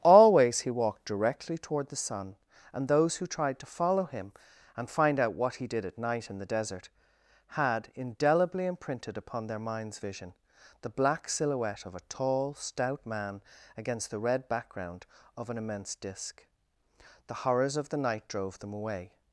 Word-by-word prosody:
Always 180 - +11
he 125 - -2
walked 115 -4 -1
directly 115 +10 -1
toward 145 -3 -3
the 145 - -11
sun, 100 -7 -4 0.4
and 135 +2 -3
those 155 +3 +5
who 180 - -5
tried 140 -5 -1
to - - -14
follow 185 +2 +2
him 100 - -10 0.4
and 115 +1 -7
find 150 -3 +4
out - - +3
what 125 0 0
he 125 - -7
did 115 -4 -3
at - - -9
night 115 0 -3
in 100 - -9
the 100 - -8
desert 110 -4 -4 0.6
had 115 -1 0
indelibly 155 - +2
imprinted 140 - -6
upon 115 -3 -7
their 110 -1 -5
mind's 110 -1 -6
vision 95 -3 -10 0.5
the 120 - -7
black 135 +7 +1
silhouette 125 -11 -1
of 95 -1 -12
a 90 - -10
tall, 130 - -1
stout 135 -1 -3
man 100 -3 -6 0.3
against 110 -1 -4
the 110 - -5
red 125 +3 0
background 95 -7 -6 0.3
of 120 0 -9
an 120 - -5
immense 105 -3 -6
disk. 95 -1 -9 0.8
The - - -8
horrors 130 +3 +3
of 145 -1 -3
the 155 - -3
night 115 -6 -1
drove 95 -1 -5
them 100 0 -10
away 105 -3 -7
120 Hz, 175 wpm, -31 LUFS, 105-140 Hz, 0.8 s, Always